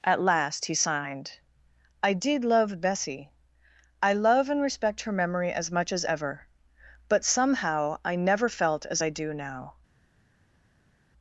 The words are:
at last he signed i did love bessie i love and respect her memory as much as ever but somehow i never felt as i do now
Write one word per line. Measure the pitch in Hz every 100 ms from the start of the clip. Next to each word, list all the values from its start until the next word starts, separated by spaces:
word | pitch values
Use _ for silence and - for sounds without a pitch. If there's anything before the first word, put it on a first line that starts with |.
at | 185 185
last | 180 170 143 -
he | -
signed | 160 - 147 143 139 - - _ _ _ _ _ _
i | 202
did | 190 269 294
love | 240 226 214 180
bessie | 185 196 - 135 143 _ _ _ _ _ _ _
i | 196
love | 202 214 254 277
and | 294
respect | 277 - 214 214
her | 226
memory | 196 175 180 175
as | - 170
much | 175 170
as | 185
ever | 170 156 147 143 - _ _ _ - - _
but | 208
somehow | - - 262 262 170 156 151 156
i | -
never | 175 180 202 233
felt | - 165 151
as | - 147
i | 160
do | 156 156
now | 151 139 131 143 - _ _ _ _ _ _ _ _ _ _ _ _ _ _